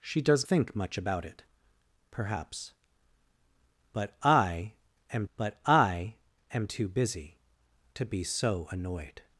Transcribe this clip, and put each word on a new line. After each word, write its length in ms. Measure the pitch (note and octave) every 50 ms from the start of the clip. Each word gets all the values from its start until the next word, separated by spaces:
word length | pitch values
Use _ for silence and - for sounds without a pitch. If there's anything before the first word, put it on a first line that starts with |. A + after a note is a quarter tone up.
She 180 | - - - D#3
does 280 | C3+ D3+ D3 C3+ B2+
think 300 | - F#3+ E3 A#2 - -
much 220 | G#2 F#2+ - -
about 280 | G2+ F#2 G2+ F#2+ F2+ -
it, 180 | E2+ - - - _ _ _ _ _ _ _ _ _ _ _ _ _
perhaps, 640 | - - G#2+ G2+ A2 E2 D2+ _ - - - - _ _ _ _ _ _ _ _ _ _ _ _ _ _ _ _ _ _ _ _ _ _ _ _
but 240 | - A2+ G2+ - _ _
I 500 | - C#3+ D#3 C#3 G2+ F2+ E2+ E2+ F2+ G#2+ - _ _ _ _ _ _ _
am 160 | - A#2 G#2 - _
but 240 | - A2 G#2 - _ _
I 480 | - D3+ D#3+ - G2 F2+ F2 F2 G#2+ A2 _ _ _ _ _ _ _
am 160 | - A#2+ G#2+
too 220 | G2+ - - A2 F#2+
busy 500 | F#2 B2 B2+ G#2+ - E2+ D2 D#2 - _ _ _ _ _ _ _ _ _ _ _ _
to 120 | - C3
be 180 | G#2 G#2+ F#2+ F2
so 440 | - - - - A#2 G2+ F2 D#2+ -
annoyed. 520 | - F2+ F2+ F2+ F2+ E2+ D2+ D2 - - - _ _